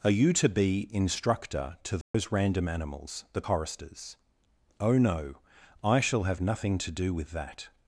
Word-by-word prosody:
"Are 100 -1 +5
you 150 +10 +6
to 160 -4 +5
be 100 0 +1
instructor 95 -5 -1
to - - -3
those 110 -5 -3
random 100 -3 +1
animals, 80 -4 -7
the - - -3
choristers?" - - -4 0.6
"Oh 115 +5 +4
no: 80 - +2 0.4
I 130 - +5
shall 120 -4 +2
have 95 -1 -2
nothing 100 0 0
to 85 -2 -4
do 90 +2 -2
with 80 -3 -6
that." - - -9
95 Hz, 160 wpm, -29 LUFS, 90-110 Hz, 0.6 s, you